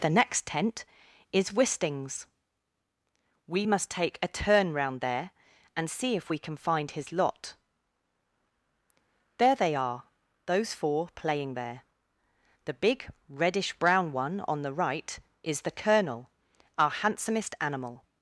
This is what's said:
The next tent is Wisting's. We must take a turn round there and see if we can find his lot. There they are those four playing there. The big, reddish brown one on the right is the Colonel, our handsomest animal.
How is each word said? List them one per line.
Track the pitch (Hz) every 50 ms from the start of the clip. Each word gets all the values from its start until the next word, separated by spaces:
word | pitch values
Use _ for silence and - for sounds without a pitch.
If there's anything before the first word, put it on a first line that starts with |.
The | - 156
next | 156 220 247 - - - -
tent | - - 151 180 226 - - - _ _ - - - - _ _ _
is | - 190 190 - 202
Wisting's. | 214 262 - - - 185 156 143 139 135 135 - - - _ _ _ _ _ _ _ _ _ _ _ _ _ _ _ _ _ _ _ _ _ _ _ _
We | - 165 196 208
must | 220 208 185 - -
take | - 180 175 - - -
a | - 175
turn | - - - 202 208 208 190 175
round | 151 143 139 135 131 127
there | 131 127 123 127 160 190 _ _ _ _ _ _ _ _ _
and | - 165 160
see | - - 254 254 233
if | 175 - -
we | 160
can | 151 - - 156
find | - - 170 165 156 151 147
his | - 156 139 -
lot. | 165 175 180 - - _ - - - _ _ _ _ _ _ _ _ _ _ _ _ _ _ _ _ _ _ _ _ _ _ _ _ _ _ _ _ _ _ _ _ _ _ _ _
There | - 240 254 269
they | - 202 165 151
are | 135 131 123 123 123 - _ _ _ _ _ _ _ _
those | - 175 196 226 - -
four | - - 151 147 151 175 170 _
playing | - - 156 151 147 143 135 127
there. | 123 123 120 120 127 _ _ _ _ _ _ _ _ _ _ _ _ _ _ _ _ _
The | - 139
big, | _ - 214 262 - - - - _ _
reddish | - 139 139 165 180 180 202 175 - -
brown | _ 165 175 180 190 180 160
one | 139 127 131 143 190 202 -
on | - 156 147
the | 143 139
right | 135 165 180 139 135 156 - - - - _ _ _ _
is | - 165 151 -
the | - 170
Colonel, | - - - 214 214 214 202 151 120 117 127 _ _ _ _ _ _ _ _ _ _
our | - 156 147
handsomest | - - - 214 220 - - - 220 220 208 - - _
animal. | 156 147 143 131 127 120 120 127 _ _ _ _